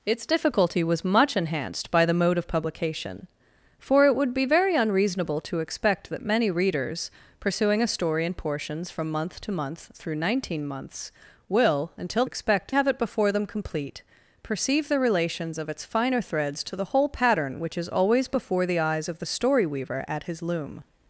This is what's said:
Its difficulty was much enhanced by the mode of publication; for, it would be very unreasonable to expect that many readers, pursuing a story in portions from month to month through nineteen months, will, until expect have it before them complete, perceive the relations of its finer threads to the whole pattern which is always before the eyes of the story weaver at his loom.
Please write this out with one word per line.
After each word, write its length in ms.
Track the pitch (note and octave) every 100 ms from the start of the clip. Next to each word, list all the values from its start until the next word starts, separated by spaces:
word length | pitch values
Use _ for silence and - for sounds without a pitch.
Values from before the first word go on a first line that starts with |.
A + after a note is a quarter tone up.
Its 220 | - A#3
difficulty 580 | - D#4+ D#4+ - F3 F3+
was 220 | E3 E3
much 320 | F#3 G#3+ C#4 G3+
enhanced 540 | D#3+ D#3 G#2+ E2+ -
by 160 | E3+ E3
the 60 |
mode 240 | E3+ F3 F3
of 100 | -
publication; 800 | D#3+ D#3 - E3 D#3 - F#2 F3+ _ _ _ _ _
for, 300 | - C#4 C#4+
it 80 |
would 180 | B3 C#4
be 140 | C4 C4
very 280 | D#4+ F#4+
unreasonable 640 | D#4+ A3 F#3+ G3+ F#3 D#3+ D3
to 200 | - E3+
expect 500 | D#3+ - G#3+ F#3+ -
that 160 | -
many 240 | - A3 A3
readers, 640 | E3+ F#3+ D#3+ B2 E3+ - - - _
pursuing 440 | G3 - G#3 G#3
a 40 | A3+
story 380 | - E3 D#3
in 80 | E3+
portions 560 | F#3 D#3 D3 - D#3 F3
from 220 | - D#3+
month 280 | D#3 E3 -
to 100 | -
month 400 | F#3 C#3 E3 -
through 220 | - -
nineteen 500 | D#3 E3+ C4 - D#3
months, 460 | D3 C3+ C#3+ - - _ - _ _
will, 440 | G#3 A3+ C#3+ E3 -
until 280 | F3+ -
expect 500 | C4 - - G3 -
have 140 | C#4 C#4
it 120 | C4
before 340 | A3+ - G#3
them 140 | G3+ G3+
complete, 560 | G#3+ - D#3+ C#3 - _ _ _ _
perceive 480 | - G#3+ - C#4+ D4
the 100 | C#4+
relations 580 | B3+ F#3 E3+ - E3 D#3+
of 120 | D#3
its 160 | D3+ -
finer 340 | A3 B3 B3+
threads 440 | - D#3 D3 D3
to 120 | - F#3
the 160 | F#3+
whole 160 | C4+ C#4+
pattern 500 | - B3 G3 C#3 C3
which 200 | E3 -
is 100 | F3
always 400 | - F#3+ B3 C4
before 380 | B3+ - F3+ F3+
the 120 | F3
eyes 300 | D#3 D#3 D#3
of 120 | E3
the 60 | E3+
story 400 | - B3 C#4 E3+
weaver 380 | C#3 C3 C3+ -
at 180 | D3+
his 180 | - E3
loom. 420 | E3 E3+ C#3+ - - _